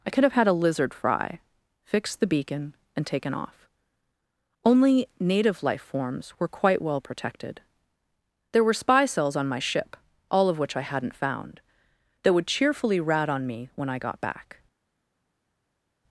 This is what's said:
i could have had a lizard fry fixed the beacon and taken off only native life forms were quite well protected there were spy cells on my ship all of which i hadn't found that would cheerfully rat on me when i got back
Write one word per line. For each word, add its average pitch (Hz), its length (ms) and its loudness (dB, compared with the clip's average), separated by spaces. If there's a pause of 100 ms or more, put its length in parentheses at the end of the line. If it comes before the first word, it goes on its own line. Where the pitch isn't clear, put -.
i - 40 -2
could 269 140 2
have 277 100 4
had 233 140 4
a 190 60 4
lizard 165 400 2
fry - 480 -2 (440)
fixed - 340 -4
the 220 80 2
beacon 147 480 -4 (200)
and 156 100 -2
taken 139 300 -4
off - 320 -10 (1000)
only 254 420 4 (120)
native 190 420 0
life 131 200 -2
forms - 580 -6
were 175 80 -2
quite 190 340 2
well 147 200 -4
protected - 600 -10 (880)
there 226 120 4
were 220 100 2
spy 262 320 4
cells 147 300 -2
on 139 120 0
my 131 120 -4
ship - 360 -4 (340)
all 190 200 4
of 165 80 -2
which 143 180 -2
i 131 60 -2
hadn't 135 340 -4
found 127 460 -6 (640)
that 190 100 6
would 175 140 2
cheerfully 247 520 0
rat 156 300 0
on 135 180 -2
me 120 280 -8
when 139 140 -6
i 127 100 -4
got 120 220 -8
back - 400 -10 (1500)